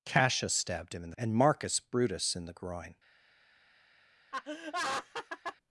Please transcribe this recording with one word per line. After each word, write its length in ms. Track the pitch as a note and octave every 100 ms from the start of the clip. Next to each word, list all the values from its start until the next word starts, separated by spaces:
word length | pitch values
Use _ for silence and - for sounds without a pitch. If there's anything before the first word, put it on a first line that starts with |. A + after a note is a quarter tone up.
Cassius 480 | - - C3 - G#2+
stabbed 420 | - - E2+ E2+
him 80 | F2+
in 60 | E2+
the 60 | E2
and 180 | A2+
Marcus 460 | A2+ C#3+ - F#2+ -
Brutus 560 | _ B2 A#2+ E2+ - F2+
in 80 |
the 80 | E2+
groin. 420 | E2+ F#2 F2 E2+ - _ _ _ _ _ _ _ _ _ _ _ _ _ C4 C#4+ D4+ D#4+ D4+ D4 C4+ - A#4+ - E4+ G4 - _